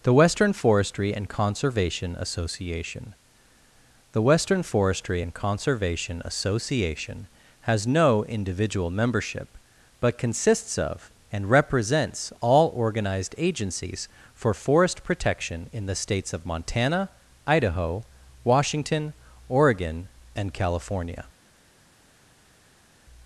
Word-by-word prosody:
THE 125 - +5
WESTERN 175 +8 +7
FORESTRY 105 - +2
AND 100 -2 -6
CONSERVATION 100 - -1
ASSOCIATION 85 -1 -6 1.0
The 110 - +1
Western 165 - +4
Forestry 95 - 0
and 85 0 -6
Conservation 100 - -2
Association 95 - -3 0.4
has 110 -2 +1
no 125 -5 +5
individual 100 -4 -3
membership, 110 +1 -2 0.4
but 120 -1 +1
consists 220 - +1
of - - -4 0.2
and 100 +1 -5
represents 135 - +3
all 145 +7 +6
organized 105 -5 -2
agencies 120 - -3 0.3
for - - 0
forest 170 +6 +3
protection 85 - -3
in 110 -4 -8
the 95 0 -4
States 95 0 -2
of - - -7
Montana, 120 - -1 0.4
Idaho, 95 - +1 0.4
Washington, 150 +3 +2 0.3
Oregon 95 - +2 0.3
and 100 -4 -5
California. 85 0 -4
105 Hz, 95 wpm, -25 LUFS, 90-140 Hz, 1.0 s, WESTERN